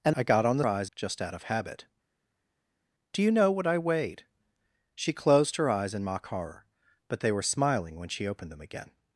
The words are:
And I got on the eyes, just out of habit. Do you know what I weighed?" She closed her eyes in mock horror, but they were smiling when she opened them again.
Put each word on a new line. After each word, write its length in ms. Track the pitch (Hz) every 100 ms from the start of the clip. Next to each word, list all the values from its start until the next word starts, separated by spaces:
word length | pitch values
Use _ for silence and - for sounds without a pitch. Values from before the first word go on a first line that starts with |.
And 120 | 156
I 80 | 151
got 240 | 131 110 117
on 100 | 135
the 80 |
eyes, 280 | 123 101 95 -
just 240 | 98 -
out 140 | 87
of 100 | 85
habit. 420 | - 110 90 - - _ _ _ _ _ _ _ _ _ _ _ _
Do 120 | -
you 80 | 208
know 200 | 226 196
what 140 | 196
I 140 | 175 170
weighed?" 440 | 165 160 113 - _ _ _ _ _ _ _
She 200 | - -
closed 420 | - 156 143 151
her 120 | - 147
eyes 280 | 101 101
in 80 | 104
mock 240 | 98 95 -
horror, 400 | 98 82 - _ _ _ _ _
but 140 | 117
they 100 | 117
were 240 | 101 -
smiling 400 | - 139 127 82
when 140 | 78 90
she 180 | - 101
opened 240 | 101 85
them 100 | 73
again. 300 | 76 - - _ _